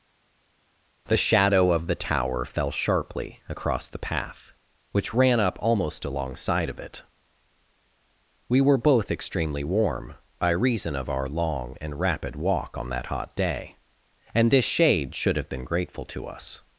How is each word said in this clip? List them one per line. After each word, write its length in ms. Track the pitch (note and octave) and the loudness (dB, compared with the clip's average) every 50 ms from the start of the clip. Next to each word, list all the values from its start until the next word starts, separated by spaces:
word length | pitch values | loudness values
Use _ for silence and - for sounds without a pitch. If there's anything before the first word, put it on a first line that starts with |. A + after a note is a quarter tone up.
| _ _ _ _ _ _ _ _ _ _ _ _ _ _ _ _ _ _ _ _ _ - | _ _ _ _ _ _ _ _ _ _ _ _ _ _ _ _ _ _ _ _ _ 0
The 80 | A2 | 0
shadow 540 | A2 - - A2+ G2+ G2 G2 G2 F#2+ F#2 F2+ | 2 2 2 4 4 4 6 6 6 6 4
of 160 | E2+ E2 E2 | 4 2 0
the 80 | E2+ F2 | -2 -4
tower 500 | - - - D#2 C2+ B1 C2 B1+ B1 B1 | -4 -2 -2 0 0 0 -2 -2 -4 -6
fell 280 | - - D#2 C#2+ C#2+ | -4 -4 -4 -2 -2
sharply 680 | - - - - F#2+ E2+ - - - C2+ A1+ G1+ - - _ - | -2 -2 0 0 0 0 0 -2 -6 -6 -6 -6 -10 -18 _ -10
across 380 | - - - D#2 C2 B1+ - | -10 -4 -2 -2 -2 -2 -4
the 120 | - - - | -6 -6 -8
path, 520 | - - E2+ C#2 - - - - - - _ _ _ _ _ _ _ _ | -6 -4 -4 -4 -4 -6 -12 -18 -20 -20 _ _ _ _ _ _ _ _
which 240 | - G#2 - - - | -2 -2 -2 0 2
ran 240 | A#2+ C3 B2+ B2 A#2 | 2 4 4 4 4
up 180 | G#2 F#2 - - | 2 0 0 0
almost 440 | - A2+ A2+ G#2 F2 D#2 - - - | 0 2 2 2 2 0 -2 -4 -4
alongside 640 | C#2+ C2+ C#2 C2+ C2 C2 - - - E2+ F2+ F2 C#2 | -4 -2 -2 -4 -4 -2 -2 0 0 2 0 0 -2
of 120 | C2 - | -4 -8
it. 220 | - - - - - _ _ _ _ _ _ _ _ _ _ _ _ _ _ _ _ _ _ _ _ _ _ _ _ _ _ _ _ _ | -10 -12 -12 -16 -18 _ _ _ _ _ _ _ _ _ _ _ _ _ _ _ _ _ _ _ _ _ _ _ _ _ _ _ _ _
We 120 | B2 C3+ | 2 4
were 160 | C#3 C#3 C#3 | 6 6 4
both 340 | B2+ - D3+ C3+ A#2 G2+ - | 4 6 4 4 4 4 0
extremely 520 | E2+ - - - - F#2+ D#2+ D#2 C#2+ C#2+ | -2 -4 -4 -4 -2 0 0 0 -2 -2
warm 520 | C#2 D#2 F2+ G#2+ A2 E2+ B1+ A1+ A1+ A#1 D2 - _ _ _ _ | -2 0 2 2 2 2 0 -4 -8 -10 -14 -18 _ _ _ _
by 100 | F2 F2 | 0 0
reason 460 | E2+ F2+ A2+ C3 A#2 G#2+ - E2 D2 | 2 2 2 0 0 0 -2 -2 -2
of 120 | C2+ C2 C#2 | -2 -2 -2
our 200 | C2+ C2+ C2+ C2+ | -2 -2 -2 -2
long 480 | D2 E2 E2+ D#2+ D2+ C2+ B1 A#1+ C2 - | -2 -2 0 0 -2 -4 -6 -8 -10 -8
and 160 | D#2 D2+ D2 | -8 -8 -4
rapid 380 | D2 F2+ F#2 D#2 D2 - B1+ A#1+ | -2 0 -2 -2 -2 -4 -8 -6
walk 420 | D2 D#2+ F#2 F#2+ D2+ - - - | -2 0 0 0 0 -2 -6 -8
on 140 | - A#1 B1 | -8 -6 -4
that 180 | B1 B1 B1 | -6 -6 -4
hot 280 | - - B1 G#1+ - _ | -4 -4 -6 -6 -6 _
day, 400 | - F#2+ F2 D2 - - - - _ _ _ _ _ _ _ _ _ _ _ - | -2 -2 -2 -2 -4 -8 -12 -18 _ _ _ _ _ _ _ _ _ _ _ 2
and 160 | A#2 A#2 A#2 | 2 4 6
this 160 | A#2 C3+ A#2+ | 6 4 4
shade 480 | - - - E3 D3+ G#2+ E2 C#2 C2 - | 2 2 4 4 4 4 2 0 -2 -4
should 240 | - - G2+ D#2+ | 0 0 2 2
have 120 | D2+ C#2+ - | 0 -2 -4
been 140 | C2+ C2 C2 | -6 -8 -4
grateful 420 | - E2+ F2 F2+ - - - B1+ | -2 -2 -2 -2 -4 -6 -12 -10
to 200 | - - - - | -8 -8 -10 -8
us. 380 | - - - - - - - _ _ _ | -8 -8 -4 -4 -4 -4 -4 _ _ _